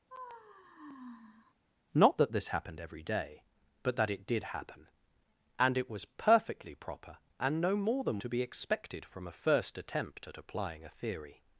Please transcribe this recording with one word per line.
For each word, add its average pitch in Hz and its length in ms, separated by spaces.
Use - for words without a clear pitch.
Not 180 240
that 143 140
this 107 160
happened 82 320
every 82 220
day, 82 400
but 127 140
that 107 160
it 98 140
did 113 180
happen. 76 440
And 127 180
it 127 140
was 107 160
perfectly - 680
proper - 440
and 147 200
no 185 160
more 226 280
than 123 160
to 120 100
be 123 120
expected - 600
from 90 240
a 87 40
first - 460
attempt - 500
at - 100
applying 80 460
a 80 60
theory. 80 520